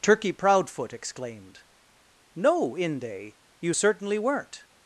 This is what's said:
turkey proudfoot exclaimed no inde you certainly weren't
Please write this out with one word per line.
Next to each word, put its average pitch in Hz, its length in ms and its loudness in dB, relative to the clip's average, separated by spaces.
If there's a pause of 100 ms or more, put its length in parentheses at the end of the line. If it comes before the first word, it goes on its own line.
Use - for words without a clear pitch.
turkey 208 300 4
proudfoot 180 640 0
exclaimed 110 640 -12 (720)
no 220 420 2
inde 120 600 -6 (240)
you 170 140 -2
certainly 202 480 0
weren't 247 480 -4 (180)